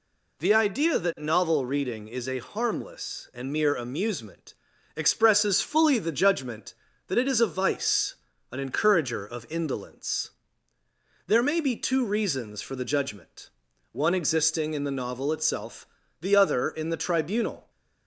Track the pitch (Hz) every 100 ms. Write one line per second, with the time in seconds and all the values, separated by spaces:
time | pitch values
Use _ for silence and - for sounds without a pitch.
0 | _ _ _ _ 180 220 214 190 320 269
1 | 170 151 151 165 165 156 123 143 127 110
2 | 107 123 120 131 - 208 240 160 101 85
3 | - - - 120 131 151 151 135 120 143
4 | 220 185 107 - - _ _ _ _ -
5 | 147 - 220 202 208 175 - 311 320 254
6 | 160 135 196 156 127 107 - - _ _
7 | _ 196 262 233 214 156 185 127 - -
8 | - - _ _ _ 131 135 - 214 190
9 | 123 113 104 120 - 170 160 117 90 -
10 | - - - _ _ _ _ _ _ _
11 | _ _ - 220 262 330 294 214 - 262
12 | 226 214 202 131 110 104 - 131 120 143
13 | 135 104 - - - _ _ _ _ 123
14 | 156 185 156 156 - 165 156 151 143 135
15 | 123 120 139 156 - 117 110 - - _
16 | _ _ 202 196 180 131 139 156 160 165
17 | - 165 151 226 190 87 _ _ _ _